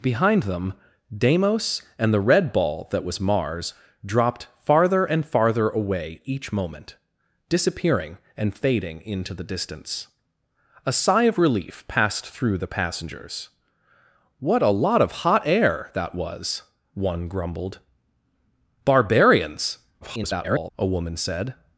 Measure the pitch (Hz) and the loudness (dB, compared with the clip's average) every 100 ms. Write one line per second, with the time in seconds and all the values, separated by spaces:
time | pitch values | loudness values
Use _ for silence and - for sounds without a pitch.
0 | 131 117 190 214 110 87 95 - _ _ | -2 0 2 2 0 -4 -4 -8 _ _
1 | _ 107 120 170 196 220 - - - - | _ 0 2 4 2 0 -2 -6 -10 -2
2 | 113 107 101 170 156 104 80 78 - 95 | 2 2 6 4 4 2 0 -2 -4 -4
3 | 90 - 95 101 76 85 - - _ _ | -4 -4 0 0 0 -6 -10 -12 _ _
4 | 98 110 120 - - _ - 151 180 190 | -2 2 2 -2 -20 _ 2 4 4 2
5 | 185 165 151 120 113 113 110 110 101 92 | 0 -2 0 2 2 2 0 0 -2 -2
6 | 80 82 - 135 - 104 87 73 - - | -4 -10 -8 -8 -4 -4 -4 -8 -18 -20
7 | _ _ _ _ _ 175 180 - 175 110 | _ _ _ _ _ 0 0 0 0 0
8 | 78 101 _ - 107 - 135 117 90 80 | -2 -14 _ -4 -4 0 0 0 -2 -10
9 | 104 98 92 90 85 92 - 78 - - | -6 -6 -4 -8 -8 -8 -8 -10 -10 -12
10 | - _ _ _ _ _ _ _ - - | -12 _ _ _ _ _ _ _ -4 0
11 | - 196 240 190 170 110 78 - - - | 2 4 2 4 2 2 -2 -16 -6 0
12 | 107 - - - 120 92 92 - 87 - | 0 -2 -10 -2 0 0 -4 -4 -4 -6
13 | 82 73 - - - _ _ _ _ _ | -10 -12 -12 -14 -14 _ _ _ _ _
14 | _ _ _ _ 135 240 123 101 165 233 | _ _ _ _ -2 2 4 4 2 2
15 | 101 - 170 208 147 196 165 80 - 95 | 2 2 2 2 2 2 2 0 -6 -6
16 | 85 87 82 87 - - - _ _ 98 | -4 -4 -6 -6 -8 -8 -12 _ _ -4
17 | 95 85 85 92 85 82 92 - _ _ | -2 -2 -4 -4 -6 -4 -8 -8 _ _
18 | _ _ _ _ _ _ _ _ - 135 | _ _ _ _ _ _ _ _ 4 4
19 | 101 113 220 147 78 76 - - _ _ | 6 6 6 4 2 -6 -8 -8 _ _
20 | - - 92 90 - - 82 - 98 92 | -12 -8 -4 -4 0 -2 -2 -2 0 0
21 | 85 85 - 85 120 - _ | -2 -4 -4 -4 -6 -8 _